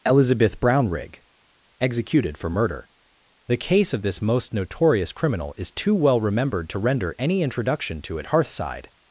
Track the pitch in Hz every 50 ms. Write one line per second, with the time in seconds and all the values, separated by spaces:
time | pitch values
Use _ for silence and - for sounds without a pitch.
0 | _ 127 131 139 135 123 127 110 117 104 - - - 120 127 143 127 98 82 71
1 | - - - - _ _ _ _ _ _ _ _ _ _ _ _ 127 127 117 120
2 | 113 - - 151 113 80 73 - - 82 85 98 117 98 78 64 - _ _ _
3 | _ _ _ _ _ _ _ _ _ - 123 120 - - 180 202 196 - - 107
4 | 95 101 90 - 104 107 120 127 - - 120 107 95 - - - 160 160 127 98
5 | 90 - - - - 156 117 85 76 73 - - 92 - _ - - 202 214 190
6 | 147 139 127 117 107 104 101 110 131 139 101 90 82 80 - 98 101 123 139 127
7 | 95 85 - - 123 160 185 190 170 131 - - 110 117 147 - - - 92 76
8 | - - 87 78 73 - - 165 151 - - - 80 71 60 62 60 - _ _
9 | _ _